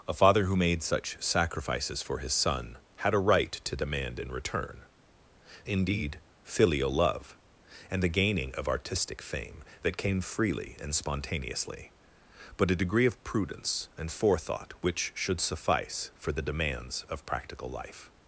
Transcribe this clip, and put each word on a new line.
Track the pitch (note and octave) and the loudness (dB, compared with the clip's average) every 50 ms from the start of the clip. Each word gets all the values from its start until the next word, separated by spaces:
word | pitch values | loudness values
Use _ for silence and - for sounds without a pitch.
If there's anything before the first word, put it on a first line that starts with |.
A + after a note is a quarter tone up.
| - | -4
A | - E2+ | -6 4
father | - F#2+ F#2+ G2 G#2+ G2 | 8 8 8 10 8 6
who | F#2 G2 | 6 4
made | F#2 F2+ E2+ F2 E2 | 6 6 6 4 2
such | - - - - - - - - | 2 0 0 0 0 -6 -8 -4
sacrifices | - - - F2+ E2+ D#2+ - - - - B1+ B1 - - - - | -4 0 2 2 2 2 -2 -6 -2 -2 -2 -2 -2 -4 -6 -6
for | - - C2+ C2 | -4 -4 -4 -4
his | C2+ C2+ - | -2 -2 0
son | - - E2+ C#2+ B1+ A#1+ A#1 - - - _ _ | 2 2 2 0 0 -4 -8 -14 -16 -20 _ _
had | - - G2+ G#2 | -2 0 2 4
a | G2+ | 4
right | F#2 G#2 G2 E2 C2+ - | 6 6 6 6 4 0
to | - - - - - | -6 -10 -6 -6 -4
demand | C#2+ D2 C#2+ D2 C#2 C2 A#1+ A#1+ - | -4 -2 -2 -2 -4 -4 -6 -6 -8
in | - B1 | -8 -6
return, | B1+ B1 - - - - - - - - - - _ _ _ _ - - - - - - - - - - - | -8 -6 -6 -4 -4 -4 -4 -6 -10 -16 -20 -20 _ _ _ _ -20 -20 -20 -20 -20 -20 -20 -20 -20 -14 -6
indeed | - G#2 F#2+ F#2 F2+ G2+ F2+ D2+ D2 - - - - _ _ | -2 0 2 2 2 0 -2 -2 -4 -6 -10 -16 -20 _ _
filial | _ - - - A#2 F2 D#2 C#2 C2 C2+ | _ -6 4 4 4 4 6 2 0 2
love, | C2+ D#2 F2 C2 - - - - - - _ - - _ _ - - - - - | 4 4 4 4 2 -2 -10 -14 -20 -20 _ -20 -20 _ _ -20 -20 -20 -10 -4
and | F#2 F#2+ | -2 0
the | F2+ F2 | 0 2
gaining | D#2+ G2 F#2+ G#2 G#2 E2+ C2 C2 - | 2 2 2 2 2 0 -2 -4 -6
of | - C#2+ - | -4 -2 -2
artistic | B1+ - - - - - - - - - | -2 -2 -2 -4 -4 -4 -4 -6 -6 -12
fame | - - - B1 A1 - - - - - - - | -8 -8 -8 -8 -8 -10 -14 -16 -16 -18 -20 -4
that | - G2+ F2+ | -4 -2 -2
came | - - G2+ G2 F#2 | 0 0 2 2 2
freely | F2+ - - - A2+ G2+ C#2+ G1+ G1+ - - - | 0 -2 0 0 0 2 0 -2 -6 -8 -12 -10
and | - D2 C#2+ | -6 -4 -2
spontaneously | - - D2+ C#2+ C#2+ C#2+ - - D2+ B1+ A1+ - - - - - - - - - _ - - - - - - - - - - - | -2 -2 -2 -4 -2 -2 -4 -4 -4 -4 -6 -6 -8 -8 -8 -10 -12 -14 -18 -20 _ -20 -20 -20 -20 -20 -20 -20 -20 -20 -16 0
but | - G2 F2+ | 2 4 4
a | F#2 | 4
degree | E2+ F#2+ F2 G#2 A#2 B2 | 2 2 2 4 4 4
of | B2 - - - | 4 2 -2 -10
prudence | - - A2 F#2 C2+ - - - - - - - - - | -2 0 0 0 0 -6 -6 -6 -4 -4 -4 -6 -10 -8
and | - D#2+ D#2+ | -8 -6 -6
forethought | - - - G#2+ F#2 E2+ - - - - - - - - | -2 2 4 4 4 4 2 -4 -6 -6 -6 -12 -12 -2
which | - F2+ F2 - - - - | -2 -2 0 0 -4 -4 -4
should | - - - F#2 F2 | -4 -2 -2 0 0
suffice | - - F2+ - - - D#2+ B1 G1+ - - - - - - | 0 -2 -4 -2 2 2 2 2 0 -4 -8 -8 -8 -10 -12
for | - - E2+ | -6 -6 -4
the | D2+ D#2 | -2 -2
demands | C#2+ D2 C#2+ D#2 D#2+ D2 C2 A#1 A#1 A#1+ - - - - | -2 -2 -2 -2 -2 -2 -2 -6 -8 -8 -10 -10 -6 -8
of | D#2+ - - | -10 -10 -6
practical | - - - - - - - B1+ B1+ | -6 -6 -6 -6 -10 -12 -10 -8 -8
life. | B1+ A#1+ A#1 - - - - - _ - _ | -6 -8 -10 -10 -14 -18 -20 -20 _ -20 _